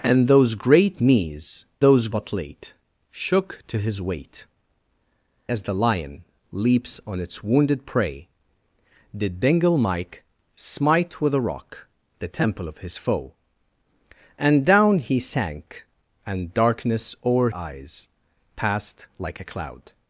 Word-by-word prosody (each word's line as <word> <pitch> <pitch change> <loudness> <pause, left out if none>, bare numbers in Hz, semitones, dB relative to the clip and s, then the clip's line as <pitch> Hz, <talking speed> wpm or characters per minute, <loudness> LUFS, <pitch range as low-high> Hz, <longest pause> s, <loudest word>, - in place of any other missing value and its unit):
And 125 0 +4
those 135 -4 +6
great 150 - +4
knees, 90 - +2 0.2
those 135 -5 +6
but 105 -1 -6
late, - - -8 0.4
Shook 190 +1 -2
to 110 - -4
his 105 -1 -3
weight. 90 -3 -8 1.0
As 120 -4 -2
the 100 0 -4
lion 90 -10 -2 0.3
Leaps 120 +5 +1
on 100 -5 -7
its 90 -1 -3
wounded 140 +4 +1
prey, 85 - -3 0.9
did 100 -4 -5
Bengal 170 - +3
Mike 90 -8 -3 0.3
Smite 160 +4 +2
with 150 -2 0
a 140 - +2
rock 110 - -8 0.3
the - - -7
temple - - -3
of - - -13
his - - 0
foe, 65 - -4 1.0
And 145 -1 +3
down 205 0 +6
he 130 -2 -1
sank 75 -10 0 0.4
and 90 -3 -7
darkness 115 -1 +1
o'er 125 0 +2
eyes 75 -8 -7 0.5
Passed 105 -2 -2
like - - -9
a - - -13
cloud. - - -12
115 Hz, 130 wpm, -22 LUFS, 95-140 Hz, 1.0 s, those